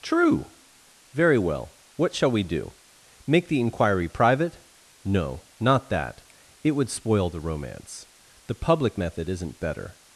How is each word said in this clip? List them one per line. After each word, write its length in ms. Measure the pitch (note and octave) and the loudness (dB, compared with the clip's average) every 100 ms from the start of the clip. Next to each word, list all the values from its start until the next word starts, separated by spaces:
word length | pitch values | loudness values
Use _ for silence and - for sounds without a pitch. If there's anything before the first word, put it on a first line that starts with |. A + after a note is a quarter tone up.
"True. 480 | - E4 E4+ C#2 - - - _ _ _ _ | -2 2 2 2 -4 -18 -20 _ _ _ _
Very 240 | C3 E3+ C3 | 0 4 4
well, 340 | F2 C#2+ A#1+ - _ | 2 -2 -8 -18 _
what 180 | - F3 | -2 -2
shall 180 | - C#3+ | 2 2
we 120 | A2+ | 2
do 300 | F2+ E2 G1+ - _ _ _ - - | 0 -4 -4 -16 _ _ _ -14 0
make 200 | E3 F3 | 0 2
the 120 | C#3+ | 0
inquiry 500 | A#2 - A2 F#2+ E2+ | 0 2 2 2 -2
private? 520 | - A#2+ C3 E3+ - - _ _ _ | 2 2 4 -2 -6 -20 _ _ _
No, 400 | G2 G2 D2 C2 - _ | -2 0 0 -6 -14 _
not 300 | A#2 C3+ - | 0 0 0
that; 340 | F2+ B1+ - - - - _ | -4 -4 -10 -20 -20 -20 _
it 80 | D#3 | -2
would 180 | C#3+ B2 | 0 -2
spoil 400 | - A2 G#2+ F2+ | -4 0 2 2
the 120 | E2 | -2
romance. 680 | D#2+ D#2 B1+ G1+ - - - _ _ - - | -6 -6 -8 -12 -16 -20 -20 _ _ -20 -10
The 80 | |
public 440 | A2+ - E3 A#2+ - | -6 0 2 0 -2
method 320 | E2+ - D#2+ | -4 -4 -6
isn't 320 | F#2 E2+ A#1 | -6 -8 -6
better. 380 | E2 D2 G1+ - _ | -6 -6 -10 -16 _